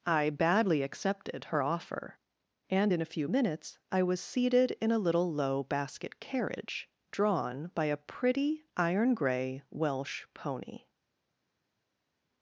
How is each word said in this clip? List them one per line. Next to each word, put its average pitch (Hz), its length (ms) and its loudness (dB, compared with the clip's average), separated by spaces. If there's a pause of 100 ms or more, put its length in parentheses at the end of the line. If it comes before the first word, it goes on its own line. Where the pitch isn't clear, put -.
I 151 260 4
badly 170 500 4
accepted 143 640 -4
her 151 160 0
offer, - 560 -4 (540)
and 196 220 2
in 170 100 2
a 165 120 -4
few 147 140 -2
minutes 185 540 -2 (120)
I 185 120 2
was 180 180 2
seated 247 600 2
in 220 100 0
a 226 80 2
little 175 340 2
low 139 300 0
basket - 580 -6
carriage, - 680 -6 (220)
drawn 156 640 0
by 156 120 0
a 147 100 0
pretty 277 640 -2 (140)
iron 190 380 2
grey 131 560 0
Welsh 143 640 -4
pony. - 500 -8 (1600)